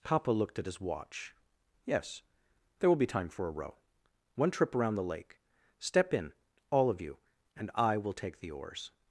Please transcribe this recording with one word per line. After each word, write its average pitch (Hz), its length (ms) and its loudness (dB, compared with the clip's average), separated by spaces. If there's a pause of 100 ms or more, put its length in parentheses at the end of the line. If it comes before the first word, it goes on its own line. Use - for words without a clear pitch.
Papa 156 280 0
looked 107 260 0
at - 80 -6
his 92 160 -10
watch, - 540 -8 (500)
"Yes, - 380 -4 (560)
there 185 100 6
will 175 80 6
be 131 100 4
time 90 220 -2
for 90 180 -4
a 82 40 -4
row; 76 260 -8 (560)
one 147 160 2
trip 170 240 0
around 117 220 2
the 98 80 0
lake. 85 360 -8 (380)
Step 185 340 2
in, 85 220 -2 (380)
all 131 180 6
of 95 120 -2
you, 71 180 -10 (360)
and 104 200 -8
I 110 220 4
will 101 160 -2
take 92 260 -8
the 85 100 -10
oars." 76 420 -12 (180)